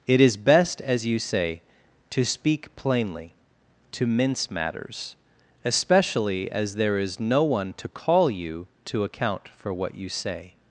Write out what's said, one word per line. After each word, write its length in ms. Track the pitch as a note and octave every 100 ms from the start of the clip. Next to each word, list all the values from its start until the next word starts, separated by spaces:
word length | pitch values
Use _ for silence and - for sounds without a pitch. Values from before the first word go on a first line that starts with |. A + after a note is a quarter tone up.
| -
"It 140 | B2+
is 160 | C3+ G#2
best, 440 | G#2 D#3+ F3 -
as 240 | - B2
you 140 | A#2 A2+
say, 420 | - G#2 E2+ E2 _ _ _ _ _
to 160 | -
speak 500 | B2 - D#3 D3+ -
plainly 580 | - C3+ B2 G#2+ D#2+ E2 _ _ _ _ _ _
to 120 | -
mince 440 | A#2+ A#2 C3 B2+ -
matters 680 | F2+ D#2+ - - - - - _ _ _ _
especially 880 | A#2+ - - F#3 - - G#2 F#2 F#2+
as 240 | G#2 G#2
there 220 | G2+ G#2+ G2+
is 220 | G2 F2+
no 240 | A2+ C3
one 300 | D#3 A2+ F#2+ -
to 100 | -
call 420 | - - F3 E3
you 380 | F#2+ E2+ D#2+ F#2 _
to 180 | - A2
account 460 | G2+ - A#2 F#2+ - _
for 160 | G#2
what 220 | F2+ F#2
you 140 | G2 F#2+
say." 460 | - G#2 E2+ F2+ _ _